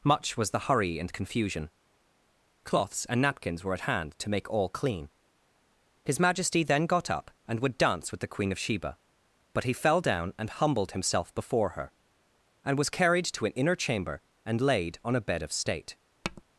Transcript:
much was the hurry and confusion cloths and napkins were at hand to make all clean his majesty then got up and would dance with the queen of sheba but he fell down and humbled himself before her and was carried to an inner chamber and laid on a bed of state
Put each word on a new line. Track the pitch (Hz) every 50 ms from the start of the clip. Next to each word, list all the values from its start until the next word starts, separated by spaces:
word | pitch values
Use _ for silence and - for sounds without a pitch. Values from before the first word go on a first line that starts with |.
| -
much | 143 147 - - - -
was | - 110 -
the | - 107 -
hurry | - 135 113 101 87 82
and | 76 85 80 -
confusion | - 98 - - 123 107 95 - 82 78 78 _ _ _ _ _ _ _ _ _ _ _ _ _ _ _ _ _ _ _
cloths | - - 117 101 - - - -
and | - 120 120
napkins | 135 143 - - - 95 85 85 92
were | 95 92
at | 90 -
hand | - 127 95 80 73 -
to | _ - 107
make | 104 98 - -
all | 110 107 95
clean | 90 - - - 131 104 85 71 73 _ _ _ _ _ _ _ _ _ _ _ _ _ _ _ _ _ _ _
his | - 135 127
majesty | 180 180 180 185 175 - - 170 160
then | 143 143 147 165
got | 160 185 180 - -
up | 90 71 - - _ _ _
and | - 113 110
would | 123 139 117
dance | - 170 131 95 85 - -
with | - -
the | - -
queen | - - 104 98
of | 92 -
sheba | - - 113 92 - 71 67 _ _ _ _ _ _ _ _ _ _ _
but | _ 117 104
he | 127
fell | 120 - - 156 156 180
down | 170 135 101 85 85 95 - -
and | 110 104
humbled | - - 151 151 139 110 98 -
himself | - 95 92 - - 95 - - _
before | 110 - - - 117 107 90
her | - 80 67 - _ _ _ _ _ _ _ _ _ _ _ _ _ _
and | _ 143 139 135
was | 147 -
carried | - - 185 170 175 180 175
to | - - - -
an | 98 -
inner | 123 135 170 180
chamber | - - - 123 101 90 82 71 - _ _ _ _ _
and | 107 113 117
laid | 131 143 135 101 87 82 80 -
on | - 117 127
a | 123
bed | 104 - 90 82
of | 87 85
state | - - - - 95 73 - - - _ _ _ _ _ _ - - - _ _ _